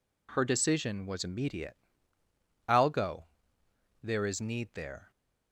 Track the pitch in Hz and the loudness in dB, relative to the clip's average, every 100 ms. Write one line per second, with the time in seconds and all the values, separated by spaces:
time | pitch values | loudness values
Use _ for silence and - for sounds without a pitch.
0 | _ _ - - 123 120 - 156 127 101 | _ _ -4 -2 2 2 2 2 0 -4
1 | 95 95 92 95 139 85 73 - _ _ | -6 -6 -4 -2 -4 -4 -8 -12 _ _
2 | _ _ _ _ _ _ - 120 143 139 | _ _ _ _ _ _ 4 6 6 2
3 | 95 82 - _ _ _ _ _ _ _ | -2 -4 -14 _ _ _ _ _ _ _
4 | 107 110 101 98 110 120 113 - 73 67 | -4 0 0 -2 -4 -4 -6 -8 -10 -12
5 | - _ _ _ _ | -18 _ _ _ _